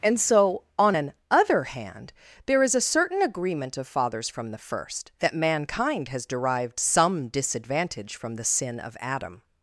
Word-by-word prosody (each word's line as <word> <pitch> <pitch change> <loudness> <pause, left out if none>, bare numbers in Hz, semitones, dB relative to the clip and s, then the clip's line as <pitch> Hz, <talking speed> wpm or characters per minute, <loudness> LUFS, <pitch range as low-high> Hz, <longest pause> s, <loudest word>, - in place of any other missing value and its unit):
And 220 +3 +3
so, 205 -4 +5 0.2
on 205 -3 +6
an 145 -2 -2 0.2
other 400 +3 +5
hand, - - -12 0.3
there 270 0 +4
is 260 -1 +4
a 250 - +3
certain 340 +9 +2
agreement 175 - -2
of 135 -1 -7
Fathers 115 -3 -2
from 115 -3 -9
the 110 - -11
first - - -8
that - - +1
mankind 160 - -1
has 130 -3 -6
derived 125 -2 -3
some 165 -5 +3
disadvantage 130 - -3
from 115 -2 -10
the 115 - -10
sin 120 0 +1
of 115 -1 -12
Adam. 135 +3 -7
145 Hz, 170 wpm, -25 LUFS, -, 0.3 s, on